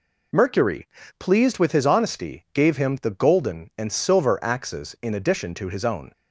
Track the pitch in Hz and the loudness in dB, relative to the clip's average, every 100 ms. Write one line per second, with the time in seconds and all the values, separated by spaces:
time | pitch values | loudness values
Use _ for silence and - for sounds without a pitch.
0 | _ _ _ 170 254 - 113 73 - - | _ _ _ 2 2 2 2 0 -10 -20
1 | - _ - 208 254 - 165 156 127 190 | -20 _ 0 4 4 2 2 2 2 2
2 | 226 - 85 64 _ - 156 135 135 135 | 0 -6 -10 -10 _ 2 2 2 -2 -2
3 | 117 101 131 185 117 82 82 - 107 - | -6 2 4 4 0 -6 -12 -8 -6 -4
4 | - 190 131 101 113 127 - 78 73 - | 2 2 4 0 -2 -4 -6 -10 -12 -10
5 | 117 104 98 190 90 85 95 98 117 92 | -6 -4 -2 -2 -4 -8 -8 -4 -4 -4
6 | 64 _ _ | -10 _ _